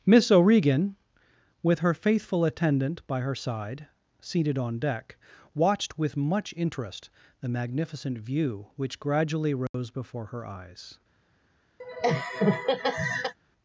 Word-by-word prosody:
Miss 225 +3 +8
O'Regan, 195 -2 +7 0.7
with 170 -1 +3
her 175 0 +3
faithful 200 0 +1
attendant 155 -1 0
by 135 -4 -3
her 135 +1 -3
side, 125 +4 -7 0.3
seated 150 -5 -1
on 120 -3 -3
deck, 130 -4 -4 0.4
watched 185 +7 +1
with 155 -1 -2
much 180 +6 -1
interest 140 - -5 0.3
the 130 - -5
magnificent 130 +2 -4
view 120 -2 -3
which 130 -3 -5
gradually 155 +1 0
rose 125 -2 -5
before 120 -3 -9
her 115 +1 -10
eyes. 90 -3 -15
145 Hz, 110 wpm, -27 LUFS, 125-165 Hz, 0.7 s, Miss